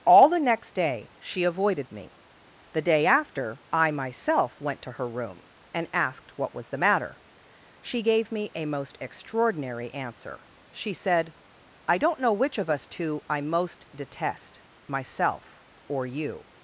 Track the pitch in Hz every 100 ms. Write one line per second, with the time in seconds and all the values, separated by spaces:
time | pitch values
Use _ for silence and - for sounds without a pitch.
0 | - 185 285 349 269 220 - 190 160 120
1 | 110 - - 185 175 170 202 170 127 107
2 | - - - - - - - 160 156 156
3 | 165 269 202 - 120 117 - 160 160 147
4 | 131 123 - 311 127 - 143 135 - 131
5 | 123 117 113 87 - - - 170 165 180
6 | 143 139 - - 135 123 120 135 180 180
7 | 98 - - - - - - - - 240
8 | 220 226 214 220 208 170 156 143 139 -
9 | 131 - - 220 233 170 131 120 120 139
10 | 127 - 85 67 - - - - 220 170
11 | 190 175 165 - - - - - - 185
12 | 311 311 247 202 285 - 165 147 - -
13 | 160 151 - 147 147 165 180 - - 143
14 | 139 - 156 - - - - - - 135
15 | 131 - 165 90 - - - - - 139
16 | 127 135 147 85 - -